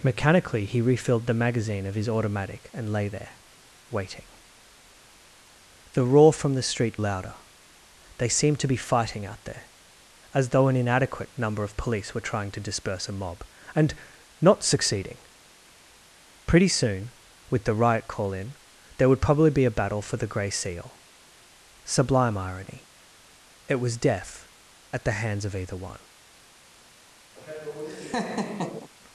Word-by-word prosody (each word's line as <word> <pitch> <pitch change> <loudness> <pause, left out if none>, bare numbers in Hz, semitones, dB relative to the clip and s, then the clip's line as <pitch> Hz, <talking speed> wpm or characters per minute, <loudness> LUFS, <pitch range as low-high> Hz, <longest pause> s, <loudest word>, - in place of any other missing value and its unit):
Mechanically 140 - +3
he 120 +5 -1
refilled 120 -1 +1
the 120 - +2
magazine 115 -4 -1
of 95 - -6
his 110 +1 -3
automatic 105 -4 -4
and 115 -4 -7
lay 105 -1 -2
there, 100 - -11 0.6
waiting. - - -7 1.7
The 130 - +2
roar 150 +5 +9
from 145 -1 -1
the 130 -2 -1
street 115 -2 -1
louder. 100 -3 -4 0.8
They 125 - 0
seemed 150 +5 +3
to 145 - 0
be 130 - +1
fighting 115 -3 -1
out 95 - -14
there, - - -14 0.6
as 135 -3 +2
though 135 0 +5
an 130 - +2
inadequate 125 +1 0
number 105 -3 -2
of 105 +1 -10
police 110 -5 -4
were 115 - -4
trying 105 -3 -5
to 105 - -9
disperse 100 -2 -5
a - - -8
mob 95 -3 -9 0.3
and 155 -1 +3 0.5
not - - +7
succeeding! - - +1 1.3
Pretty 175 +3 +7
soon, 105 - 0 0.4
with 125 -4 -1
the 115 -3 +1
riot 115 -1 +2
call 100 -3 -4
in, 100 +10 -10 0.4
there 130 0 +6
would 135 -1 +5
probably 155 +1 +5
be 135 -2 +3
a 120 - +3
battle 105 0 -2
for 105 - -6
the 115 - -4
Gray 100 -1 -3
Seal! 90 -3 -5 0.9
Sublime 125 -5 +2
irony! 95 0 -10 0.8
It 140 -3 +1
was 120 -1 -2
death - - -2 0.4
at - - -6
the - - +2
hands 105 -1 -3
of 100 - -6
either 95 0 -8
one! 95 -1 -13
115 Hz, 140 wpm, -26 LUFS, 100-130 Hz, 1.7 s, roar